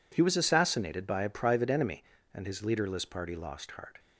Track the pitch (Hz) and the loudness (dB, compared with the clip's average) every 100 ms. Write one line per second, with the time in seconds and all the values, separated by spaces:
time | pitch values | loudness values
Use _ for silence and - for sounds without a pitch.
0 | _ - 175 180 160 160 170 127 87 90 | _ 4 4 4 4 4 4 0 -2 -6
1 | 95 98 101 - 120 120 120 139 110 78 | -2 -2 -2 0 2 4 2 2 0 -4
2 | _ _ _ - 95 98 107 110 101 92 | _ _ _ -10 -8 -6 -2 0 0 -4
3 | - 92 87 87 82 69 - - - - | -6 -6 -6 -6 -8 -12 -14 -14 -16 -20
4 | _ | _